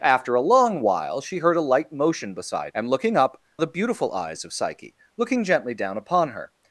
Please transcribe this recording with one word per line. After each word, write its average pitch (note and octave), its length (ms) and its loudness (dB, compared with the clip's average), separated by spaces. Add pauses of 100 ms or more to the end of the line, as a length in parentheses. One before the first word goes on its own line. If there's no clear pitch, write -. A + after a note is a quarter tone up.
After B2+ 320 2
a B2 80 4
long A3 400 4
while F2+ 400 0
she - 160 -8
heard E3 200 2
a E3+ 40 2
light C#3+ 320 2
motion C#3+ 400 -2
beside E2+ 400 -6
and A2 140 -4
looking F#3+ 280 0
up, C3+ 260 2 (140)
the D#3+ 100 0
beautiful F3+ 460 -2
eyes E2 300 -6
of E2+ 100 -14
Psyche, - 440 -6 (200)
looking A#3+ 280 0
gently D3 320 2
down G2 200 -4
upon E3 340 0
her. G2 220 -12 (200)